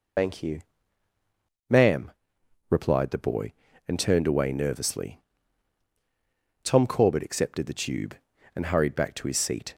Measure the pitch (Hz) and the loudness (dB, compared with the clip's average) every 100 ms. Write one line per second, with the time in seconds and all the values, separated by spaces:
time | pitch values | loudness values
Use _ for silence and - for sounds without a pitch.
0 | _ - 95 - 82 78 _ _ _ _ | _ -2 -2 -4 -8 -8 _ _ _ _
1 | _ _ _ _ _ _ _ 123 120 73 | _ _ _ _ _ _ _ 6 6 2
2 | - _ _ _ _ _ _ 87 - 67 | -6 _ _ _ _ _ _ 0 2 0
3 | 67 67 - 53 55 _ _ _ - 87 | 0 -4 -4 -4 -6 _ _ _ -6 -4
4 | - 87 80 71 67 67 71 65 - - | 2 2 4 0 0 -2 -4 -2 -6 -6
5 | 50 - _ _ _ _ _ _ _ _ | -10 -14 _ _ _ _ _ _ _ _
6 | _ _ _ _ _ _ - 131 127 - | _ _ _ _ _ _ 2 4 4 4
7 | 107 78 - - - - 73 - - 60 | 4 4 -4 -4 -4 -2 -6 -6 -6 -4
8 | 52 - _ _ - - 85 87 76 - | -6 -12 _ _ -14 -8 0 2 2 0
9 | 76 - - 67 - 62 - | -4 -4 -6 -4 -4 -6 -8